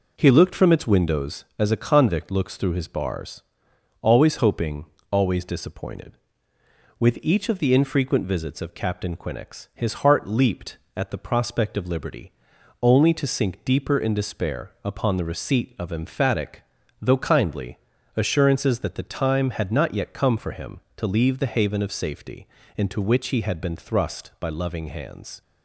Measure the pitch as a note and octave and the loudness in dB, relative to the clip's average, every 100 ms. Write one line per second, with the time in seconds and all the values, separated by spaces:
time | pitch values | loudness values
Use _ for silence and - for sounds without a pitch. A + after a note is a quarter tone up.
0 | _ - D3 B2+ F3+ - F3+ E3 - G2 | _ 4 6 8 6 4 4 4 4 4
1 | E2 D#2 C#2 - _ - G#2+ G#2+ - D3 | 4 0 -4 -10 _ -2 0 0 2 4
2 | B2 E2 - F#2+ F#2 - F#2+ F2 E2 D#2 | 4 0 -2 -4 -4 -4 -2 -2 -4 -6
3 | C#2 G1+ G1+ - _ _ _ _ _ _ | -4 -6 -10 -16 _ _ _ _ _ _
4 | A2 A#2+ D#3 - A2+ - D#2 D2 D2+ _ | 4 6 6 4 0 2 -4 -4 -12 _
5 | _ G2+ F#2+ F#2 F2+ F2 - - - G1+ | _ 0 2 0 -2 -8 -8 -12 -12 -12
6 | - _ _ _ _ _ _ _ _ _ | -14 _ _ _ _ _ _ _ _ _
7 | A#2+ A#2+ D3+ G3+ - F#3+ C3 C3 C#3 C#3+ | 0 2 -2 0 0 0 2 4 4 0
8 | C3 C3 F2+ F2+ D#2 - E2 - F#2 - | 2 0 0 -2 -4 -8 -10 -6 -6 -4
9 | F#2 E2 F2 B1+ - - - - A#2 - | -6 -6 -8 -8 -12 -18 -20 -6 -6 0
10 | C#3+ D3 - A2 C3 E2 - - _ - | 2 2 2 0 2 0 -10 -20 _ -8
11 | F#2+ G2 - A#2+ A#2 - G#2+ G#2 F2 E2+ | -6 -8 -2 -2 -2 -4 -2 -4 -4 -6
12 | D2+ B1 - _ _ _ _ _ B2 C3 | -6 -12 -16 _ _ _ _ _ 4 6
13 | D#3+ E3 C3+ - G2+ - - C3+ C#3 C#3+ | 6 2 -4 -2 -4 -2 -2 -2 0 0
14 | A2 G#2 G#2 - E2 C2 C2+ _ G#2 - | 0 -2 -4 -6 -6 -6 -12 _ -8 -4
15 | G#2+ F#2 E2 E2+ - C3 - - F2 E2 | -2 0 -2 -6 -2 -2 -2 -10 -8 -6
16 | D#2+ - C3+ G#2 C#2 - _ _ _ _ | -8 -2 0 0 -6 -14 _ _ _ _
17 | A2 C3 - D#3 F#2 C#2+ B1+ - _ _ | 0 0 2 2 2 -4 -10 -14 _ _
18 | _ - G#2 - C#3 C3+ C#3 A#2 F#2+ - | _ -4 -2 2 4 4 0 -2 -4 -6
19 | F#2 - C3+ C3+ C3+ - F#2+ A#2+ E3 G2+ | -10 -4 0 0 -2 -2 -2 0 0 -2
20 | F2+ - C3+ A2+ - - B1+ G1+ _ - | -6 -2 0 0 -4 -8 -12 -14 _ -6
21 | G2+ G#2 B2+ C3 C3+ A#2+ G#2 G2+ G2+ - | -2 2 0 0 -2 0 0 0 -4 -4
22 | D#2+ C#2+ - - - _ _ - G2 - | -6 -6 -12 -16 -18 _ _ -4 -2 -2
23 | G2+ B2+ - B2 G2 E2+ E2+ E2 - G#2+ | 0 0 0 -2 -2 -4 -4 -6 -2 -2
24 | D#2 - - _ E2 D#2+ F2 E2 D#2 D2+ | -2 -6 -16 _ -6 -4 -6 -6 -8 -10
25 | A#1 G1+ - - _ _ | -12 -14 -18 -20 _ _